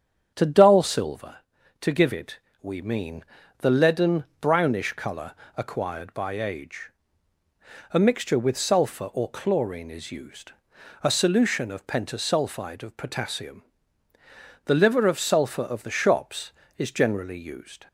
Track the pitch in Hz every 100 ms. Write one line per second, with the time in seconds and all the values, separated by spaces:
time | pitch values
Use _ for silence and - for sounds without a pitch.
0 | _ _ _ - 160 147 196 196 156 -
1 | 82 67 - - _ _ _ _ - 147
2 | 156 87 - - _ _ 98 92 98 113
3 | 82 82 - - _ _ 135 131 160 165
4 | 175 170 - _ 147 165 160 104 - -
5 | 110 85 82 - - - - - 92 85
6 | 87 - 98 101 107 80 69 - - _
7 | _ _ _ _ _ _ - - - 170
8 | 214 247 - 131 127 127 - 190 135 -
9 | 98 - 117 - 202 185 107 87 82 82
10 | - 82 - - - _ _ _ - -
11 | 143 - 180 196 240 - 117 98 - 131
12 | 98 113 - 165 127 - 90 90 110 -
13 | 123 - 110 - 73 73 _ _ _ _
14 | _ _ _ - - _ - 147 214 247
15 | 208 165 - 170 135 - 120 120 117 -
16 | - - - - - _ _ - 123 -
17 | 120 101 92 90 82 65 - - -